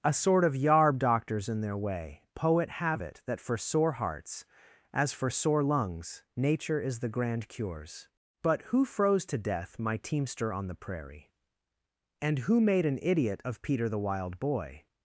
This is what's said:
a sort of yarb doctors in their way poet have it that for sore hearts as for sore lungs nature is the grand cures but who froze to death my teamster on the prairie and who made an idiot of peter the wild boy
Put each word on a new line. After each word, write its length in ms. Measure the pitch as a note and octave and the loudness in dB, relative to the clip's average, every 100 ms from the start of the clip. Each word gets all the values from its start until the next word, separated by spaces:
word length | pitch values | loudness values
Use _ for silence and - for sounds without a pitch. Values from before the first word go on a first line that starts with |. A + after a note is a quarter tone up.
a 100 | C#3+ | 0
sort 300 | D3 F#3+ F#3 | 2 4 6
of 100 | F3 | 4
yarb 440 | C3+ D3 D#3 D#3 C3 | 4 4 6 6 4
doctors 500 | B2+ A2+ - A2 G2 | 4 2 2 -4 -2
in 140 | A2 | -2
their 160 | G#2+ G2+ | -2 -2
way 460 | G2+ F#2 D#2+ D2 _ | -2 -4 -6 -14 _
poet 360 | - D#3+ E3 E3 | -2 2 2 0
have 340 | - E3+ D#3 | -4 -4 -2
it 200 | E2+ - - | -6 -10 -8
that 140 | A2+ | -6
for 180 | - A2+ | -2 -4
sore 360 | - D#3 D#3+ | 0 2 2
hearts 520 | B2 G2+ D2+ - - - _ - _ _ | 0 -4 -4 -12 -16 -16 _ -20 _ _
as 180 | - C#3+ | -2 -2
for 180 | - B2+ | 0 -2
sore 340 | - D#3+ D3+ | 0 0 2
lungs 600 | C#3+ D3 G2+ E2+ E2+ - _ - | 2 2 0 -4 -10 -16 _ -2
nature 440 | C3+ D#3 - D#3 | 0 0 -2 -2
is 200 | C3 A#2 | -2 -4
the 100 | B2 | -4
grand 380 | A2+ A#2+ A#2 G#2+ | -2 -2 -2 -6
cures 600 | - G#2 D#2 D2+ - - _ _ _ | -6 -6 -6 -12 -16 -20 _ _ _
but 200 | E3 D#3 | 0 0
who 220 | - B3 C4+ | 0 0 0
froze 400 | - G3+ G3 - | 2 2 2 0
to 120 | B2+ | -4
death 400 | G#2 F2 F2 - | -2 -2 -4 -6
my 200 | A2+ A2 | -2 -2
teamster 560 | - D3+ C3+ - A2+ | -2 -2 -2 -2 -4
on 140 | G2 F#2+ | -2 -6
the 60 | |
prairie 580 | E2+ - F2 C#2 D2+ _ _ _ _ _ _ _ _ _ _ | -8 -8 -8 -8 -16 _ _ _ _ _ _ _ _ _ _
and 180 | D3+ D3 | -2 -2
who 200 | B2 A#3 | 2 4
made 260 | A3 F#3+ D#3+ | 4 4 2
an 140 | C3 | 0
idiot 420 | E3+ F3 A2+ G2 | 2 2 2 -2
of 180 | B2+ A2+ | -6 -6
peter 260 | - C3 A#2 | -2 0 0
the 100 | G#2 | 0
wild 400 | G2+ G2 F#2 F2+ | -2 -2 -4 -4
boy 480 | C#3 B2+ D2 C#2 _ _ | -2 -2 -4 -14 _ _